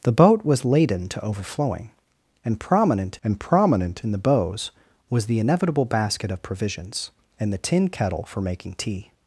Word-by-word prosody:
The 120 - +3
boat 195 - +8
was 140 -4 +2
laden 125 - +3
to 100 - -8
overflowing, 105 +3 -4 0.5
and 110 -2 -2
prominent 100 - +2
and 105 -3 -2
prominent 110 - +2
in 110 - -2
the 100 - -2
bows 110 -2 +1 0.4
was 120 -3 0
the 115 -1 +1
inevitable 155 - +2
basket 110 -2 -1
of 95 -1 -7
provisions 95 -2 -6 0.3
and 105 -2 -2
the - - -3
tin 180 - +1
kettle - - -3
for 100 - -8
making 95 +2 -6
tea. 100 +1 -7
110 Hz, 170 wpm, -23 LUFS, 95-145 Hz, 0.5 s, boat